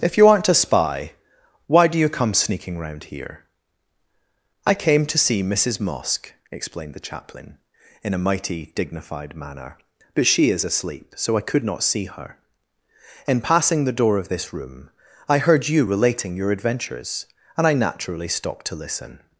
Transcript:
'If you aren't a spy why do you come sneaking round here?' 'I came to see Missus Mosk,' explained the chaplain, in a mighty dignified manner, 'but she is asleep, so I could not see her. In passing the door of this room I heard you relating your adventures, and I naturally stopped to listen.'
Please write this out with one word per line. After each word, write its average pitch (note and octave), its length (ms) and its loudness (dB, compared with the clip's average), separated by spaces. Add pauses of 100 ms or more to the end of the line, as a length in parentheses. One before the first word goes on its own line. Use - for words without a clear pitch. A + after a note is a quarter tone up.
'If F3 160 0
you G#3 100 10
aren't G#3 220 6
a E3+ 60 6
spy D2+ 560 2 (560)
why E3+ 200 8
do E3 100 0
you D#3 120 4
come A#2 240 0
sneaking F2+ 460 -2
round D#2 260 -10
here?' - 380 -12 (1200)
'I G3+ 80 4
came D3+ 320 2
to D3 120 -4
see G#2 260 0
Missus G2+ 360 -2
Mosk,' - 540 -6 (160)
explained D2+ 460 -10
the - 120 -14
chaplain, - 520 -14 (440)
in G2 120 -2
a F2+ 80 -2
mighty F#2 500 -2
dignified D2+ 600 -6
manner, C#2 420 -14 (380)
'but D3 100 2
she D3+ 240 4
is F#2 160 0
asleep, - 500 -6
so A2+ 200 -2
I G#2+ 120 -2
could C#3+ 180 0
not - 180 -4
see G2+ 220 -2
her. - 320 -14 (880)
In B2 140 2
passing D#3+ 460 2
the B2 120 -2
door A2 200 4
of F2+ 100 -4
this - 260 -6
room C2 360 -12 (380)
I C#3+ 120 4
heard D3 280 4
you D3+ 160 4
relating G2+ 540 2
your G2 160 0
adventures, A2 720 -6 (320)
and E3 100 2
I D#3+ 60 4
naturally F2+ 560 -2
stopped - 380 -6
to F2 100 -6
listen.' - 440 -10 (200)